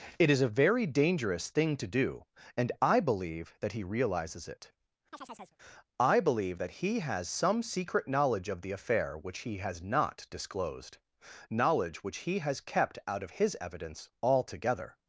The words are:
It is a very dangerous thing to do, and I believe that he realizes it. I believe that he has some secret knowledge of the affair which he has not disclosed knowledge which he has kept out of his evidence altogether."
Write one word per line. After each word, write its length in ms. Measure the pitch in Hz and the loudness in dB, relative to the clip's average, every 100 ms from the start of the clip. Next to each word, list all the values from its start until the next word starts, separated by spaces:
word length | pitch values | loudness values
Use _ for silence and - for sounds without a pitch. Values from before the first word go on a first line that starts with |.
| - - | -20 4
It 140 | 156 | 6
is 100 | 135 | 6
a 60 | 131 | 4
very 400 | 107 156 247 202 | 6 4 4 2
dangerous 640 | 127 151 180 110 85 - | 4 4 4 0 -2 0
thing 260 | - 160 143 | 0 2 0
to 80 | |
do, 400 | 104 127 107 64 - _ - - | 0 0 0 -2 -14 _ -8 -2
and 140 | 123 - | -2 2
I 180 | 143 226 | 4 4
believe 520 | 160 101 87 82 82 _ | 2 0 -2 -6 -10 _
that 140 | 104 | -6
he 100 | 110 | -4
realizes 640 | 92 110 123 87 82 85 78 | -4 -2 0 0 -4 -8 -12
it. 240 | - - _ _ _ _ 302 262 226 190 _ - - _ - | -14 -18 _ _ _ _ -12 -12 -16 -18 _ -20 -20 _ 2
I 220 | 127 220 | 4 6
believe 400 | 170 113 92 90 | 4 2 0 -2
that 140 | 87 | -6
he 260 | - 185 233 | -2 -2 0
has 300 | 151 95 90 | -2 -4 -4
some 340 | - 170 226 | 0 2 2
secret 460 | 226 185 175 202 - | -2 -6 -2 -2 0
knowledge 400 | 135 143 104 92 | 2 2 0 -2
of 140 | 90 | -6
the 100 | 92 | -6
affair 440 | 95 - 110 76 78 | -8 0 0 0 -6
which 240 | 87 - | -10 -8
he 180 | 123 98 | -8 -6
has 220 | 98 85 | -6 -6
not 460 | 90 135 113 - - | -2 0 0 -4 -14
disclosed 680 | 80 - 98 85 65 - - _ _ - - - | -12 -8 -4 -4 -6 -16 -20 _ _ -20 -20 -6
knowledge 520 | 110 139 147 85 76 | 0 2 2 0 -4
which 160 | 98 - | -8 -6
he 220 | - 190 | -4 -2
has 200 | 147 139 | -2 -6
kept 380 | - 190 139 - - | -2 0 0 -2 -6
out 160 | 101 | -6
of 100 | 92 | -8
his 240 | - 208 - | -2 -2 0
evidence 500 | 90 85 82 - - _ | -10 -8 -10 -12 -18 _
altogether." 760 | 120 135 - 90 113 110 - - | 2 2 0 -4 -2 -2 -6 -14